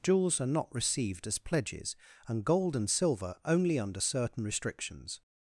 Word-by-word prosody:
Jewels 185 -4 +4
are 130 - -1
not 150 +3 -1
received 110 -5 0
as 105 -4 +1
pledges, - - -3 0.3
and 115 -2 -3
gold 175 - +3
and 105 -5 -1
silver 105 - +2
only 170 0 +3
under 100 -5 -4
certain 120 +1 0
restrictions. 105 -1 -5
125 Hz, 155 wpm, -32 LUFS, 105-165 Hz, 0.3 s, Jewels